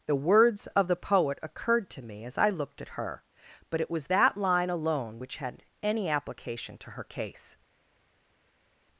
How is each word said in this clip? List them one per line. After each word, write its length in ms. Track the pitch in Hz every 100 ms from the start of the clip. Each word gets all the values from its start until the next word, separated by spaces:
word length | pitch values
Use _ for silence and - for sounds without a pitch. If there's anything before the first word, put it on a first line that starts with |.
| -
The 80 |
words 520 | 143 147 208 233 208 -
of 200 | - 180
the 80 |
poet 420 | 175 - 196 147 139
occurred 460 | - - - 233 202
to 100 | -
me 220 | 117 104
as 120 | 117 -
I 120 | 208
looked 320 | 180 143 -
at 140 | -
her, 280 | - 104 67 _ _ - - _
but 120 | 165
it 100 | 165
was 160 | 165
that 320 | 139 185 247 202
line 340 | 190 180 180
alone 480 | 175 156 151 117 113
which 220 | 127 -
had 260 | 131 131 _ _
any 280 | 208 220 180
application 680 | 147 - 123 - 120 - 104
to 140 | -
her 120 | -
case. 520 | - - 107 - - - _ _ _ _ _ _ _ _ _ _ _ _ _